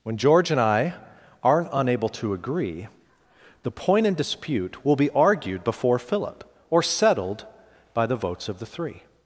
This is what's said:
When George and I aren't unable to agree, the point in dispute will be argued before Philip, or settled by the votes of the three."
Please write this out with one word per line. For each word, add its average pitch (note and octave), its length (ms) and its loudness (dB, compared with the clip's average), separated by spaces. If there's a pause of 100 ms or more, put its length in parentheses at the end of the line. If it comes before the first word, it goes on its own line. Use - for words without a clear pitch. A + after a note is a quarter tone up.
When A2+ 140 -6
George D#3 340 4
and C#3+ 80 2
I A2+ 340 2 (500)
aren't E3 280 4
unable B2 380 0
to G#2+ 240 -4
agree, G2 540 -6 (760)
the B2+ 80 -4
point G#3+ 360 0
in G3 80 0
dispute C3+ 680 -4
will C#3+ 120 4
be C#3 160 2
argued C#3+ 520 0
before B2 360 0
Philip, - 440 -6 (260)
or E3 120 4
settled A2 640 0 (480)
by A#2 120 2
the A#2+ 100 -2
votes F2+ 340 -6
of F#2+ 100 -8
the A2+ 60 -10
three." D3 380 -10 (220)